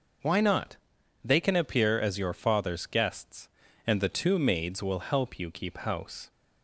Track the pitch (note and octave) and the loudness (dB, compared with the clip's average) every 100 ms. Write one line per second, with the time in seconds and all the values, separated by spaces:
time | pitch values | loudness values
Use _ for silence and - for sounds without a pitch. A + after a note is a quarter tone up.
0 | _ _ D3 F#3+ G#3+ D#3+ - - _ _ | _ _ 0 2 4 2 -2 -16 _ _
1 | _ _ A2+ D3+ - F3+ D#3+ B2 G#2+ A2 | _ _ 2 2 4 0 0 2 4 4
2 | G#2+ F#2+ F#2 E2+ A#2 G#2+ F#2+ E2+ - A2+ | 0 0 -4 0 2 2 0 -6 -2 0
3 | G#2 - - - - _ - _ - G#2 | 0 -4 -18 -20 -20 _ -20 _ -2 0
4 | F#2+ - F3 F#3+ C3+ E2+ E2+ F#2 G2 F#2 | 0 0 0 2 2 0 -2 -4 -4 -4
5 | - C#3+ B2+ - E2+ - F2+ - A2 E2+ | -2 -2 -2 -6 -10 -8 -10 -6 -6 -6
6 | - - - _ _ _ | -8 -16 -18 _ _ _